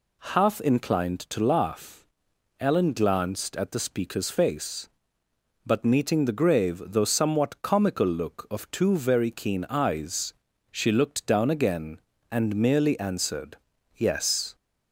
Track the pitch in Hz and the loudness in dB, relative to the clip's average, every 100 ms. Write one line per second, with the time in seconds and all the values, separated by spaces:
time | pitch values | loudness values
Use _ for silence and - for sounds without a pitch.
0 | _ _ - 185 208 202 147 123 - 95 | _ _ -2 2 2 2 2 2 2 0
1 | 90 90 - - 110 165 90 - - - | 0 -4 -6 -2 2 2 0 -6 -18 -20
2 | _ _ _ _ _ _ 135 165 180 110 | _ _ _ _ _ _ 0 2 0 2
3 | 104 95 90 95 - - 98 117 - - | 2 2 -2 -4 -6 -6 -6 -6 -6 -6
4 | 90 - - - 165 76 - - - _ | -6 -4 -4 0 0 0 -10 -12 -14 _
5 | _ _ _ _ _ _ - 110 120 131 | _ _ _ _ _ _ -2 0 4 2
6 | 143 160 131 107 170 139 90 87 92 107 | 2 2 2 2 2 4 2 -4 -2 0
7 | 104 - 156 156 143 - - 202 208 - | 2 2 0 0 -2 -6 0 2 2 2
8 | 95 82 82 - - 104 - - 190 185 | 0 0 -6 -8 -10 -10 -10 -2 0 2
9 | 127 123 117 - 107 95 90 143 127 78 | 2 2 0 -4 -4 -4 -4 -2 -2 -2
10 | 78 - - _ _ _ _ - 117 110 | -6 -8 -8 _ _ _ _ -2 2 2
11 | 143 - - 107 120 156 113 85 78 80 | 0 -2 0 2 2 0 0 -2 -6 -12
12 | _ _ _ 117 110 101 120 147 147 - | _ _ _ -2 0 2 2 4 2 0
13 | 98 90 - 73 73 - _ _ _ _ | -4 -4 -4 -6 -10 -18 _ _ _ _
14 | 107 71 - - - - _ _ _ | -2 0 -2 -4 -6 -16 _ _ _